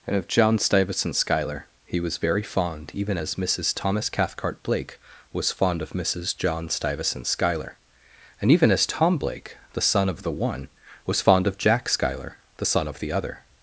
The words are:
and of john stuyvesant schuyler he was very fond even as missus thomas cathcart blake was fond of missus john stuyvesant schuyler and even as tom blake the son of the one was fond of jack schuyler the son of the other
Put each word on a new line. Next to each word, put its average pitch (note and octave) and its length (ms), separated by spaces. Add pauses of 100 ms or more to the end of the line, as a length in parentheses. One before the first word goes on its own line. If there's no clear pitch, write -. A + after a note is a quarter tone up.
and G2 80
of F#2+ 120
john A2 300
stuyvesant F#2+ 580
schuyler D2 520 (180)
he - 140
was E2+ 180
very E2+ 240
fond E2 520
even G2+ 240
as E2 220
missus - 360
thomas G2+ 340
cathcart - 560
blake F#2 340 (360)
was F2 180
fond F2 300
of - 120
missus F2 400
john E2 360
stuyvesant - 560
schuyler E2+ 500 (640)
and G#2 100
even B2+ 220
as F2+ 140
tom F3 320
blake - 400 (160)
the - 80
son G2 260
of F2 140
the E2 100
one D#2 380 (360)
was F#2+ 140
fond F#2 260
of G2 120
jack A2+ 320
schuyler C2+ 480 (180)
the - 100
son D#2+ 220
of D2 140
the D2+ 100
other - 300 (220)